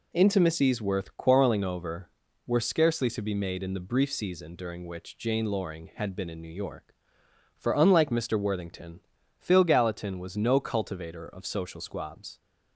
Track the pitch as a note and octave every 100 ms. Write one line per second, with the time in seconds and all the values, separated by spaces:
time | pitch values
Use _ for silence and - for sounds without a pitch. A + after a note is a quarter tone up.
0 | _ E3 G3 G3 E3+ - C3+ A#2 G2+ G2
1 | - - - C3 C3 G#2+ F#2+ F2+ E2 E2+
2 | F2 _ _ _ - A#2+ - - E3 -
3 | B2 - G#2 G2+ F#2+ F#2 F#2 F#2+ F#2 B2
4 | C#3 - G2+ E2+ E2 F2 F2+ F2 F2 E2+
5 | - - A2+ A2 A2 G2+ E2+ D#2 D#2+ -
6 | G#2 F#2 F2 E2 E2 E2+ G2 - _ _
7 | _ _ _ _ _ _ A#2+ C#3+ F3 F3+
8 | D3+ A#2 - G#2+ G2+ F#2 E2+ - E2 E2+
9 | _ _ _ _ - F#3 F3 C3+ A#2 G#2
10 | G#2 F#2+ F2+ G2 A2+ C3+ - A#2 - F#2
11 | E2 E2+ E2 F#2 - G#2 F2+ E2+ - F#2+
12 | D#2 E2 - - _ _ _